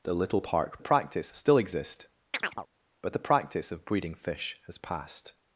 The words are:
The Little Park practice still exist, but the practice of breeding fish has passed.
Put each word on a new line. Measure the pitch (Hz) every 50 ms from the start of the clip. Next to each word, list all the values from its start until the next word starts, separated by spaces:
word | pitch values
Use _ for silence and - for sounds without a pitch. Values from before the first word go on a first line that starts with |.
| _
The | 87 87
Little | 87 92 - - 98
Park | - - - 82 73 - - -
practice | - - 147 139 - - - 127 120 -
still | - - - - 147
exist, | 131 104 82 - 78 69 - - - - _ _ _ _ _ - - - - - - - _ _ _ _ _ _ _ -
but | - -
the | 120
practice | - - 147 135 82 - - 90 - -
of | 87 82 -
breeding | - 107 98 87 82 80
fish | - - 90 80 - - - - - _
has | - - -
passed. | - - 90 80 69 - - - - - - _ _ _ _